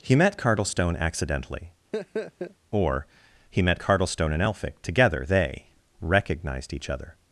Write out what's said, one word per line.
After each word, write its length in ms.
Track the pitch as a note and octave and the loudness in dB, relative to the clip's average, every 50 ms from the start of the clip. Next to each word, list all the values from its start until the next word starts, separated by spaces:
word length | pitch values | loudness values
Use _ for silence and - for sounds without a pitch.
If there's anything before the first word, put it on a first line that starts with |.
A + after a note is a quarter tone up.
He 140 | - - C3 | 4 4 6
met 220 | C#3 F3 G3+ G3 | 6 6 4 2
Cardlestone 580 | - - A#2+ A2 G2+ G2+ - - - F2 F2 E2+ | 0 0 0 0 2 0 -2 -2 0 0 0 0
accidentally, 720 | - - E2 - - - D2 D2 C2+ B1+ - - - - E2+ _ _ _ _ - G#3+ F#3 _ _ G#3+ F#3+ E3 _ _ F3+ - - _ _ _ | 0 -2 -4 -2 -4 -4 -2 -4 -4 -4 -8 -12 -12 -12 -16 _ _ _ _ -8 -8 -8 _ _ -8 -8 -8 _ _ -14 -14 -14 _ _ _
or 360 | - - - D2+ C2 C2+ - _ _ _ _ _ _ _ _ _ | -2 0 2 2 0 -2 -4 _ _ _ _ _ _ _ _ _
he 100 | - G2+ | 0 2
met 180 | F2+ F2+ E2+ - | 2 2 2 0
Cardlestone 540 | - - G2+ F2+ F#2 - - - E2 D#2 | 2 2 2 2 2 -2 0 -2 0 0
and 100 | D2+ D#2 | 0 0
Elphick 380 | F#2+ A2 G2+ - - - - _ | 0 0 -2 -4 -8 -10 -10 _
together, 440 | - - E2+ B2+ B2+ A#2 - C2 C2 | -10 -2 2 4 4 4 4 -2 0
they 400 | D#2 F#2+ F#2+ F2 C2+ - - - _ _ _ _ _ _ - | 2 2 2 2 0 -4 -12 -16 _ _ _ _ _ _ -8
recognized 720 | - D#2+ F2+ G2 - - D#2 D2+ E2 D2+ C2 C2+ - - | 0 2 2 2 2 0 -6 -4 -4 -8 -8 -8 -8 -10
each 160 | E2 E2+ - - | -10 -10 -6 -6
other. 260 | D2 C#2 C2+ D#2+ - _ _ _ | -8 -8 -8 -16 -18 _ _ _